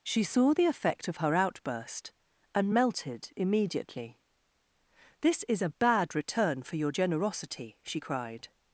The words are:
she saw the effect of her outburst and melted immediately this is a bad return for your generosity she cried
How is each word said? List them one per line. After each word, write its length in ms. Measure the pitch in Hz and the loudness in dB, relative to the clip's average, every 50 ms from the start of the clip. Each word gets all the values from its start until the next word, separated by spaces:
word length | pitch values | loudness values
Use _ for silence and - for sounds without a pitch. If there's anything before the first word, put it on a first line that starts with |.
| _ | _
she 200 | - - 226 202 | -2 0 0 0
saw 300 | - - 247 254 277 302 | 2 4 4 6 6 6
the 120 | - 349 | 4 4
effect 420 | 349 269 - - 175 - - - | 2 2 2 0 0 0 0 -6
of 100 | - 170 | -6 -4
her 180 | - 160 151 156 | 0 0 2 4
outburst 760 | 180 190 185 - - _ 143 120 113 117 - - - - - _ _ _ _ _ _ _ _ _ | 4 2 0 -2 -6 _ -6 -6 -6 -8 -10 -14 -14 -14 -14 _ _ _ _ _ _ _ _ _
and 220 | 202 196 202 208 | 0 0 2 4
melted 580 | 233 254 247 - - - 143 120 113 - - _ | 4 4 2 0 -4 -8 -8 -10 -10 -14 -16 _
immediately 840 | - 185 185 208 220 208 185 - 143 - - - 127 117 113 117 _ _ _ _ _ _ _ _ _ _ _ _ _ _ _ _ _ - - _ _ | -2 0 2 2 2 2 0 -2 -4 -6 -6 -10 -12 -12 -12 -14 _ _ _ _ _ _ _ _ _ _ _ _ _ _ _ _ _ -20 -20 _ _
this 220 | - 311 339 - - | 2 2 2 2 0
is 140 | - 226 175 | -2 0 0
a 80 | 190 165 | 0 -2
bad 460 | - _ 233 240 233 214 175 - - | 0 _ 4 4 4 4 0 0 -2
return 480 | 151 147 - - 233 214 170 139 131 120 | -4 -4 -2 0 0 2 2 0 -2 -6
for 120 | - - | -6 -4
your 160 | 156 151 147 | -2 -2 -2
generosity 920 | 139 - 185 185 165 151 190 214 208 - - - - - 123 110 _ _ _ | 0 0 0 2 2 0 0 -2 -4 -6 -12 -12 -12 -12 -12 -14 _ _ _
she 160 | - - | -8 -8
cried 520 | 156 - - 139 131 120 113 113 120 - - _ _ _ _ | -8 -4 -4 -6 -6 -4 -8 -12 -14 -16 -20 _ _ _ _